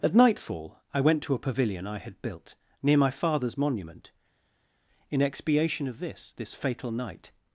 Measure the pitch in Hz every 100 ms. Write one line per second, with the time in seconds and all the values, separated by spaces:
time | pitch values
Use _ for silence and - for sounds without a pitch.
0 | 170 190 247 214 - 85 78 - _ 139
1 | 139 160 - 127 139 120 117 92 98 104
2 | 110 - 117 85 - - _ _ 139 147
3 | 139 - 170 151 123 135 143 117 82 80
4 | - _ _ _ _ _ _ _ _ _
5 | _ 139 139 139 - 147 160 - 139 117
6 | 165 - - - 113 - 143 120 120 117
7 | 120 87 - _ _